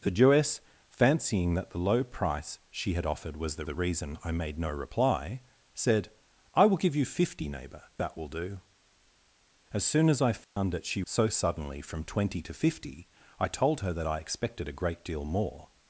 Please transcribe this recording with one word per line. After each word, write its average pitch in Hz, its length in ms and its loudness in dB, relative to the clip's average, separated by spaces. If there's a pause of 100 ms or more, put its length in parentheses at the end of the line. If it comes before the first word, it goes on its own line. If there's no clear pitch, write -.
The 101 100 0
Jewess, 135 500 4 (280)
fancying 110 640 2
that 85 160 -2
the 85 100 -6
low 104 240 2
price 80 540 -4 (140)
she - 220 -4
had 82 120 0
offered 76 320 -4
was 78 180 -4
the 78 120 -6
the 76 120 -6
reason 82 480 -2
I 85 80 -4
made 80 260 -4
no 82 120 -2
reply, 82 720 -2 (340)
said, 107 340 2 (460)
"I 180 100 8
will 196 120 4
give 156 180 2
you 143 100 2
fifty, - 420 -2
neighbour, 71 360 -10 (140)
that 87 180 -2
will 80 120 -6
do." 87 340 -6 (1120)
As 104 120 0
soon 160 260 6
as 135 100 2
I 123 100 4
found 98 420 -2
that 82 120 -4
she - 200 -2
so 110 220 2
suddenly 78 540 -2
from 80 240 -6
twenty 101 380 -2
to - 100 -10
fifty, 87 560 -4 (300)
I - 80 2
told 143 340 0
her 90 140 -2
that 80 120 -2
I 78 120 -2
expected - 500 -6
a 71 100 -10
great 85 240 -2
deal 76 220 -6
more. 90 460 -4 (180)